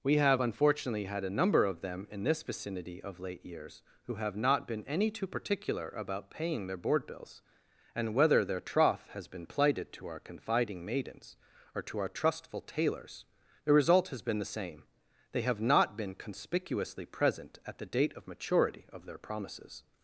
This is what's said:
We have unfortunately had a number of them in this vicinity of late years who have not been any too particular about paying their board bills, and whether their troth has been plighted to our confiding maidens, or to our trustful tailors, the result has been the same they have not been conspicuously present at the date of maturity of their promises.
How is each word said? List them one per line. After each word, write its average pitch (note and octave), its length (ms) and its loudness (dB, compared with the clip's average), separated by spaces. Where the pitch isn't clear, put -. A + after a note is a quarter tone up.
We D3 140 4
have C#3 240 6
unfortunately B2 640 2
had G2 200 -4
a F#2 60 -2
number C#3 340 4
of F#2+ 160 -2
them F#2 280 -6
in G2+ 140 -6
this D3+ 180 0
vicinity F#2 600 -6
of F#2+ 160 -8
late F#2 260 -8
years D#2+ 380 -12
who A#2 100 -6
have G#2 220 -4
not B2+ 300 0
been A2 200 -6
any G3 240 0
too G3 160 -6
particular A#2+ 640 -4
about G2 420 -6
paying D3+ 360 -4
their F#2 100 -4
board B2+ 280 0
bills, - 360 -12
and A2+ 180 -2
whether C3 300 6
their F#2 160 -2
troth C#3 500 2
has G2 160 -8
been E2+ 200 -10
plighted B2+ 480 2
to - 120 -14
our E2 140 -8
confiding G2+ 680 -2
maidens, - 500 -6
or G#2 80 -2
to - 160 -6
our G2 120 -2
trustful - 520 -2
tailors, - 640 -4
the D3 80 6
result E3 360 6
has B2 120 -6
been G#2+ 180 0
the G#2 60 -2
same F2+ 380 -8
they B2+ 80 0
have A2 180 0
not C3+ 380 4
been G2 180 -4
conspicuously G#2 880 -4
present - 640 -2
at - 120 -12
the A2+ 60 -10
date A#2+ 320 0
of - 120 -14
maturity G2+ 680 0
of F2+ 140 -12
their E2 100 -10
promises. - 680 -8